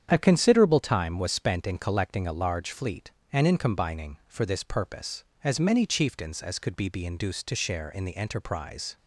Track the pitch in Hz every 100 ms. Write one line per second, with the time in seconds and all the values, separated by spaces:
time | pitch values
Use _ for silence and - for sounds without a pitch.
0 | - 165 - 170 - 233 202 151 - 104
1 | 82 87 90 - - 90 101 90 - 101
2 | 95 104 87 80 90 87 - - 131 76
3 | - _ _ 139 156 180 123 98 85 80
4 | 76 73 _ - 104 95 - 117 92 -
5 | - - _ _ 143 135 175 240 220 -
6 | 143 - 80 80 87 - - 92 95 95
7 | 87 87 101 - - 123 - 87 78 95
8 | 95 90 107 110 - 87 73 78 - -